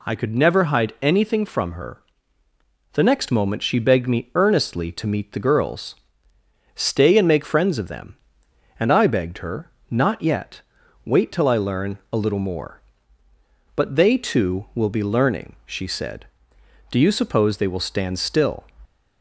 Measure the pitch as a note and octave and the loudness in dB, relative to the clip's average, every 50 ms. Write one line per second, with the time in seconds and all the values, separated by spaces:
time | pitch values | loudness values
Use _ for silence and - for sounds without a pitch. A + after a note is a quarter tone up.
0 | - A#2 A2+ - - A2+ A2 A#2+ D3 E3+ F3 F#3+ F3+ D3 C#3+ A#2+ A2+ A2 - _ | -4 -6 -4 -4 -4 -2 0 2 2 4 4 4 0 2 2 0 0 -2 -4 _
1 | - C#3+ F3 G3+ G#3+ G#3+ A#3 G#3+ - - - C3 G2 F2 E2 F2 C#2+ A#1 A#1+ _ | 0 2 2 2 2 0 -2 -4 -4 -2 -4 -4 -4 -4 -6 -10 -10 -12 -12 _
2 | _ _ _ _ _ _ _ _ _ _ _ _ _ _ _ _ _ _ - - | _ _ _ _ _ _ _ _ _ _ _ _ _ _ _ _ _ _ -2 2
3 | D#3+ A3+ C#4 C4+ - - B2+ A2 G2+ G2 G#2 G2+ - - - A#2+ A2 C3 C3 C3 | 2 2 2 0 0 0 0 2 2 0 -2 -4 -4 -2 -2 0 2 4 2 2
4 | B2 B2+ A#2+ A#2 - _ _ E3+ F#3+ G#3 G#3 D#3 - - - F2 E2+ E2+ F2 - | 2 0 -2 -2 -2 _ _ 2 2 4 4 2 0 -2 -6 -6 -6 -6 -6 -6
5 | - G#2 G#2 G#2 G2+ _ - G#2 G2+ B2+ D3+ C3+ F2 A#1 A#1 - - - - _ | -4 -2 -2 -2 -4 _ -8 -2 0 2 2 2 0 -2 -6 -10 -14 -16 -18 _
6 | _ _ _ _ _ _ _ _ _ _ _ _ _ _ _ - - - - - | _ _ _ _ _ _ _ _ _ _ _ _ _ _ _ -6 -6 -4 2 4
7 | C3+ E3 G3 G#3+ F#3+ E3 D#3 D3+ - - - D3+ F3 G3+ D#3+ A#2+ F#2 F2+ D2 A1 | 4 6 6 6 6 4 4 2 2 0 0 2 2 2 0 -2 -6 -8 -10 -14
8 | G1+ - - _ _ _ _ _ _ _ _ _ _ _ _ - A2+ A#2 D3 G3+ | -14 -18 -20 _ _ _ _ _ _ _ _ _ _ _ _ -4 0 2 4 4
9 | A3+ D#3 G#2+ F#2+ E2+ E2+ F2+ - - E2+ F#2 C3+ E3+ _ _ _ _ _ A#2 A#2 | 4 2 2 0 -4 -6 -10 -10 -10 -8 -8 -10 -12 _ _ _ _ _ -2 0
10 | C#3 F#3+ A3+ - - D#3+ D3 G2 - _ - - _ _ _ _ _ _ _ _ | 0 0 0 -2 -2 -2 -2 -2 -6 _ -20 -20 _ _ _ _ _ _ _ _
11 | _ - A#2 E3+ A3 - - F3 D#3 C3+ A#2+ A2 G2 G2 F#2+ F#2 G2 G2+ G2 - | _ 2 2 2 2 0 -2 0 2 2 2 2 0 -2 -4 -4 -4 -6 -8 -10
12 | _ _ - A2+ G#2 G#2+ G2+ G2+ G2 G2 F2 D#2 A1+ - - - _ _ _ _ | _ _ -4 -2 -2 -2 -2 -2 -4 -4 -6 -8 -10 -12 -16 -20 _ _ _ _
13 | _ _ _ _ _ _ _ _ _ _ _ _ _ _ _ - D3 - C#3 D3+ | _ _ _ _ _ _ _ _ _ _ _ _ _ _ _ -4 -4 -2 2 2
14 | F3+ G#3 B3+ B3+ - - - C3 G2+ F2+ F2+ F#2+ G#2+ - - A#2+ A2 G#2 G#2+ A2 | 4 4 4 0 -4 -2 0 0 2 2 -2 -4 -6 -8 -4 -2 -2 -2 0 -2
15 | G#2 G2+ G#2 B2 C3+ C3 G#2 C2+ - - - - _ - - - F#2 F#2 - - | -2 0 2 2 2 2 0 -2 -8 -14 -20 -20 _ -14 -10 -10 -8 -8 -6 -8
16 | - A#1+ G#1 - - - _ _ _ _ _ _ _ _ _ _ _ _ - B2 | -8 -8 -10 -14 -18 -20 _ _ _ _ _ _ _ _ _ _ _ _ 0 2
17 | C#3+ G3 G#3 - B3+ - - A2+ G#2 G#2+ G2+ - G#2 F#2+ F2+ F2+ - - - G2+ | 2 2 2 0 -4 0 2 2 2 2 0 -2 -4 -2 -2 -4 -8 -4 -4 -4
18 | F#2+ F#2 F#2 F#2 - - - D#3 D3 A2 - - - - _ - - _ _ _ | -4 -4 -4 -6 -6 -2 0 0 0 0 -4 -8 -16 -20 _ -20 -20 _ _ _
19 | _ _ _ _ | _ _ _ _